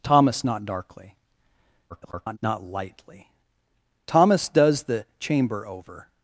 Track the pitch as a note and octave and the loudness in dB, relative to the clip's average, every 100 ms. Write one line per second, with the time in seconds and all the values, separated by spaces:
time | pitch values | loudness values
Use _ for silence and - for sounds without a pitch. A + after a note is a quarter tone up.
0 | - C#3+ C#3 A2+ C3 G#2+ G#2 F#2 - - | 4 4 4 0 -6 -6 -8 -10 -12 -20
1 | F#2+ _ _ _ _ _ _ _ _ - | -20 _ _ _ _ _ _ _ _ -20
2 | - F2 - A2 A2 G#2+ F#2 F#2+ F#2+ - | -16 -14 -12 -6 -4 -4 -8 -10 -10 -16
3 | - F#2+ - _ _ _ _ _ _ _ | -20 -20 -20 _ _ _ _ _ _ _
4 | - E3 F#3+ F#3+ - D#3 D3 D3 - A2+ | 0 4 4 4 2 4 4 2 -4 -6
5 | - _ - D3 B2 G#2 G#2+ F#2 F2+ E2+ | -6 _ -2 0 0 -4 -10 -16 -16 -20
6 | - _ | -20 _